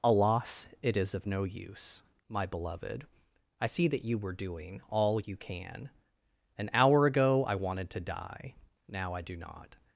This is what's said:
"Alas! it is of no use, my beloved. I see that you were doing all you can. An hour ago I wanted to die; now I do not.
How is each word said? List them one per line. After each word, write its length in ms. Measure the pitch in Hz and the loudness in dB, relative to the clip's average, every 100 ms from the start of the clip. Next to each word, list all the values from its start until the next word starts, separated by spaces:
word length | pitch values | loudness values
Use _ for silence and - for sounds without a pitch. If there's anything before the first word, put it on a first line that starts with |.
"Alas! 640 | 120 104 101 117 - - - - | 6 6 6 4 2 0 0 -2
it 160 | 127 104 | 0 0
is 160 | 95 | 0
of 140 | 95 104 | -2 -2
no 160 | 98 | -2
use, 580 | 95 98 92 101 - - _ _ _ | -2 -6 -12 -8 -8 -8 _ _ _
my 180 | 104 | -4
beloved. 600 | 95 87 85 85 - 117 - _ _ _ _ _ | -4 -4 -6 -6 -8 -8 -10 _ _ _ _ _
I 80 | |
see 240 | 120 - 170 | -2 2 2
that 160 | 143 | 2
you 120 | 113 113 | -2 -2
were 160 | 98 | -2
doing 480 | 90 95 85 82 95 - | -6 -6 -6 -10 -14 -4
all 320 | 107 107 110 | 2 4 2
you 180 | 101 95 | -4 -10
can. 520 | - 90 90 - 131 _ _ _ _ _ _ - | -8 -10 -10 -12 -14 _ _ _ _ _ _ -8
An 100 | 104 | -2
hour 340 | 113 131 147 143 | 4 6 8 6
ago 380 | 135 131 135 | 6 4 4
I 100 | 131 | 2
wanted 340 | 101 95 92 92 | -2 -2 -4 -4
to 100 | - | -6
die; 540 | 90 85 87 - 131 - - _ - | -6 -8 -8 -12 -14 -16 -20 _ -10
now 280 | 98 92 | -6 -4
I 80 | 90 | -6
do 140 | 85 87 | -8 -10
not. 400 | 82 78 - - _ | -10 -14 -18 -20 _